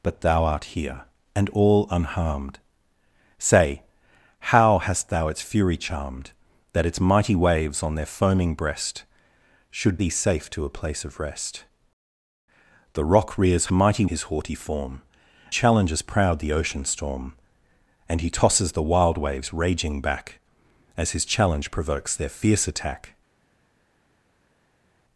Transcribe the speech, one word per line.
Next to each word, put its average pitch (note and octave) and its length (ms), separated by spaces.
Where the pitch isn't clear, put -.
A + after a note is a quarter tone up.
But - 180
thou E2 220
art D2+ 220
here, C2+ 400
and G2+ 140
all G#2 420
unharmed! D#2+ 680
Say, D#2 460
how A2+ 340
hast - 300
thou E2 180
its D2+ 140
fury F#2 360
charmed, C#2 540
That E2+ 120
its E2+ 140
mighty G2 360
waves E2 480
on D#2 100
their D#2 140
foaming F#2 480
breast - 480
Should F#2+ 320
thee F#2 120
safe E2+ 420
to D#2 140
a C#2 60
place - 340
of C#2 140
rest? - 460
The D2+ 100
rock G2 320
rears F2+ 320
mighty G2 360
his D#2+ 180
haughty - 320
form, C#2 460
Challenges G#2 500
proud F2+ 380
the D2 120
ocean D2+ 340
storm; C2+ 500
And E2 120
he E2 100
tosses - 400
the - 100
wild E2 360
waves C#2+ 360
raging E2 480
back, - 380
As E2+ 140
his - 140
challenge E2 460
provokes D2 440
their D2 140
fierce - 380
attack. - 480